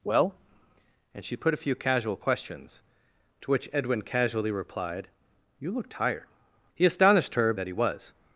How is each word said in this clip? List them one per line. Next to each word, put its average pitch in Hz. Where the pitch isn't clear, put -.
Well?" 131
and 101
she 123
put 156
a 151
few 135
casual 113
questions, -
to -
which -
Edwin 127
casually 113
replied. 92
"You 151
look 240
tired. 110
He -
astonished 190
her 113
that 92
he 92
was. 98